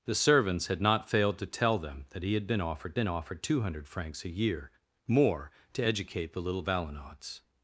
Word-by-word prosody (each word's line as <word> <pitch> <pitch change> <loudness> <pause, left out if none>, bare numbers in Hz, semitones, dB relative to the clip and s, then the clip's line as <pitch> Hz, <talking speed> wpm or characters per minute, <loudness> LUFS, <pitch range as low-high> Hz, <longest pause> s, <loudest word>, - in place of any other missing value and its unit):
The - - -2
servants 100 - +5
had 95 0 -3
not 105 +1 +3
failed 105 -2 +3
to 100 - -5
tell 115 +2 +2
them 70 -6 -10
that 95 -2 -10
he 100 +3 0
had 105 -2 -1
been 115 -2 +1
offered 80 +7 -6
been 120 -4 +1
offered 85 +1 -6
two 150 -5 +1
hundred 75 -7 -6
francs 80 -3 -8
a - - -6
year 105 +5 -2 0.4
more 110 - +4 0.2
to - - -2
educate 100 -6 -1
the 90 - -5
little 90 +1 -3
Valenods. 75 -7 -5
95 Hz, 205 wpm, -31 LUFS, 80-110 Hz, 0.4 s, servants